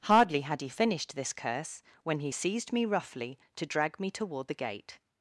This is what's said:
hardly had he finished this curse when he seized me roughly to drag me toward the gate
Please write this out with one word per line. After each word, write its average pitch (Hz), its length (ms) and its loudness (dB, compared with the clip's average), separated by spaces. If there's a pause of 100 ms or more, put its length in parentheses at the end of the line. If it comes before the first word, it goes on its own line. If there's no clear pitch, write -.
hardly 208 360 8
had 143 200 -4
he 135 80 -6
finished - 460 0
this 135 160 -4
curse 127 520 -4 (180)
when 156 200 0
he 143 100 -2
seized 196 420 -2
me 240 140 2
roughly 135 520 -2 (200)
to - 80 -2
drag 151 340 0
me 190 140 -2
toward 151 360 -6
the - 140 -6
gate 107 380 -8 (220)